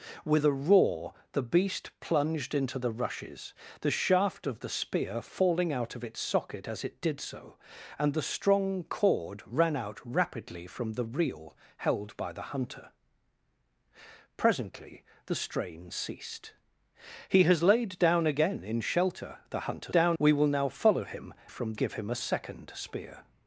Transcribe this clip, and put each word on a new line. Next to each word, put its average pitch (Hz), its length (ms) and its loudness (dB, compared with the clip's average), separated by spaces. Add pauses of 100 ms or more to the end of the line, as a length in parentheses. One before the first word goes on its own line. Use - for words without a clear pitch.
(240)
With 151 200 4
a 147 60 6
roar 135 600 4 (200)
the 127 100 0
beast 180 560 0
plunged 156 560 0
into 135 240 0
the 120 120 0
rushes, 110 600 -6 (280)
the 147 100 0
shaft - 560 0
of 120 120 -4
the 113 100 -8
spear 113 520 -4
falling 175 500 0
out 123 240 -2
of 117 80 -8
its 117 160 -10
socket - 480 -2
as 110 160 -6
it - 180 -8
did 156 200 -2
so, - 360 -12 (420)
and 147 140 2
the 151 80 0
strong 196 600 0
cord 104 600 0
ran 151 300 2
out 107 300 -4
rapidly 117 600 -4
from 110 260 -4
the 117 120 -2
reel 113 500 -4 (220)
held 104 400 -2
by 90 160 -4
the - 160 -10
hunter. - 420 -6 (1500)
Presently - 680 0 (240)
the 180 80 0
strain 90 560 -6
ceased. - 640 -10 (760)
"He 190 140 8
has 165 200 6
laid 208 360 4
down 170 260 6
again 151 380 2
in 110 180 0
shelter," 170 580 -2 (120)
the 101 100 -2
hunter - 320 -6
down; 170 260 4
"we 151 140 6
will 147 160 4
now 139 220 0
follow 160 340 2
him 85 300 -10 (140)
from 110 280 -4
give 117 180 -2
him 104 160 -4
a 107 120 -2
second - 540 -6
spear." - 480 -10 (220)